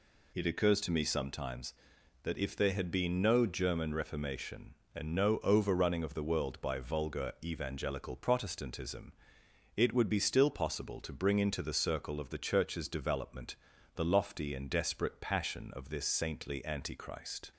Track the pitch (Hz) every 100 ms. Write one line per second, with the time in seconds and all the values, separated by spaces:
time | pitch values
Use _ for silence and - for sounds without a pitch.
0 | _ _ _ 92 85 82 104 101 - 82
1 | 76 76 67 - 65 62 64 - - -
2 | _ _ 85 - 95 - 101 95 90 92
3 | 90 90 104 123 113 87 90 82 80 76
4 | - 76 71 67 - 52 50 - _ -
5 | 76 85 104 110 95 107 101 90 87 85
6 | 78 73 76 80 69 - 69 65 62 78
7 | 78 73 65 - 85 80 69 67 73 69
8 | 73 65 - 123 90 - 67 - 62 57
9 | 53 - - - - _ _ - 117 123
10 | 107 104 - 127 143 - 76 - 69 58
11 | - 69 95 101 101 92 76 73 90 78
12 | - 73 69 76 - 98 87 87 80 80
13 | 71 71 60 64 60 - - - - -
14 | 82 98 101 - 73 69 69 85 - -
15 | 85 - - 98 - - 55 - 67 73
16 | - - 80 76 - 69 78 76 - -
17 | - - - - -